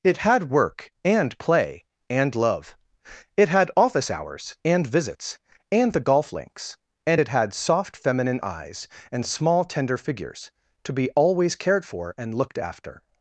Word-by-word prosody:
It 180 -2 +4
had 230 - +3
work 145 +3 0 0.2
and - - +2
play - - +1 0.2
and 135 +2 +1
love. 115 0 -1 0.6
It 205 -1 +7
had 190 0 +4
office 245 +1 +4
hours - - -9
and 170 -1 +3
visits 160 +5 -3 0.3
and 230 +2 +3
the - - +2
golf 140 +2 +2
links, - - -10 0.3
and 160 0 +4
it 155 - +4
had 105 -3 0
soft 175 - 0
feminine 125 -1 0
eyes 85 -7 -9 0.2
and 120 -1 -4
small 170 +6 +2
tender 135 -7 -2
figures 150 +1 -9 0.3
to 140 - -6
be 130 -1 -1
always 175 +3 +3
cared 190 0 +1
for 85 0 -9
and 115 -2 -7
looked 135 +2 -3
after. - - -10
150 Hz, 160 wpm, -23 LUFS, 125-180 Hz, 0.6 s, It